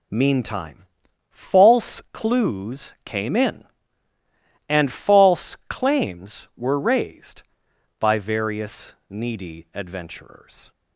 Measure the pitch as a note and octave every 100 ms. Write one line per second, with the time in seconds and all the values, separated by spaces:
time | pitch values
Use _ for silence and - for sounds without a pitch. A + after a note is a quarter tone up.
0 | _ A2 C3+ C3+ A#2 F#2+ D#2+ - _ _
1 | _ _ _ _ - F#3+ G#3 B3 - -
2 | - - A3 B3+ G3 G2 G2+ C3+ - _
3 | - G2+ G#2+ G3+ C4 - - _ _ _
4 | _ _ _ _ _ _ - D3+ C#3 -
5 | - G3+ G3 F3 - - _ - C4 D4
6 | B2 F2 G2+ - - - B2 C#3+ F3+ B3+
7 | E2+ D#2+ - - _ _ _ _ _ _
8 | G#2+ A2 G2 A2 A2 G#2+ G#2 - - _
9 | _ G#2 A#2+ A2 F2+ E2 - G2 F2+ F2+
10 | E2+ - - - - - - _ _